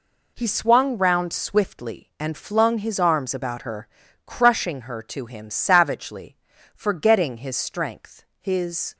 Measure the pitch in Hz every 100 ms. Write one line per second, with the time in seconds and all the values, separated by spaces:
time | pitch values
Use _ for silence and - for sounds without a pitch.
0 | _ _ _ - 233 - 220 240 277 220
1 | 185 180 175 - - 208 190 - 120 98
2 | _ _ 156 156 - 214 226 233 214 202
3 | 175 156 131 131 127 120 127 107 - _
4 | _ _ - - 240 226 180 139 117 117
5 | - 143 117 117 107 - - 180 156 123
6 | - 104 85 _ _ _ _ _ 214 175
7 | 220 220 151 117 135 123 - - 143 98
8 | - - _ _ - 185 175 170 -